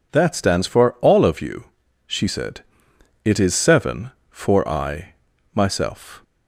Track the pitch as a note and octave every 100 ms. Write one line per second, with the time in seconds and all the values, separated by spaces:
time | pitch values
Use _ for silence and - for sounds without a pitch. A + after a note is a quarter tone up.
0 | _ D3 E3+ - G2 F2 - A#2+ A#2+ -
1 | C#3+ G3+ A2 - B1 G1+ - _ _ _
2 | _ - G2+ - A1 - _ _ _ _
3 | _ _ A2 G2+ F#2 - - E3 - A#1+
4 | A#2+ _ _ - - G2 - D2+ C#2 D2
5 | F2+ _ _ _ _ G#2+ G2 - C2 -
6 | - - _ _